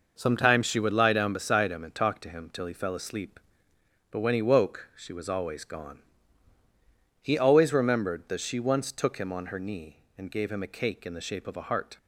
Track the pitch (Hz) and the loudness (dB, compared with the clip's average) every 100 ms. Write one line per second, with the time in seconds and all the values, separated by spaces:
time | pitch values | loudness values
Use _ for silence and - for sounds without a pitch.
0 | _ - 127 120 127 123 117 117 107 107 | _ -4 0 4 6 6 4 0 2 4
1 | 113 107 104 98 - 110 101 85 80 - | 4 4 0 -2 0 2 2 -4 -10 -2
2 | 110 98 82 82 80 - 90 85 95 90 | -2 -2 -12 -12 -12 -10 -10 -6 -6 -6
3 | - 110 92 - _ _ _ _ _ _ | -8 -8 -8 -14 _ _ _ _ _ _
4 | _ 110 113 120 110 131 95 - - - | _ -2 0 2 6 6 4 -4 -18 -20
5 | - 87 92 92 85 76 - 82 73 71 | -14 -10 -6 -4 -4 -8 -10 -12 -12 -16
6 | _ _ _ _ _ _ _ _ _ _ | _ _ _ _ _ _ _ _ _ _
7 | _ _ - 147 131 151 160 139 123 120 | _ _ -2 4 8 8 6 4 4 2
8 | 95 85 - 92 - 123 120 135 131 - | 0 -4 -6 -6 -4 -2 0 0 -2 -2
9 | 131 - 95 90 87 98 95 98 78 - | -2 -2 -6 -6 -6 -8 -6 -8 -12 -20
10 | _ - 98 110 104 104 92 - 120 90 | _ -14 -8 -4 -4 -4 -8 -4 -4 -4
11 | 90 85 - 98 101 90 - 113 - - | -10 -10 -8 -8 -8 -10 -4 -4 -4 -20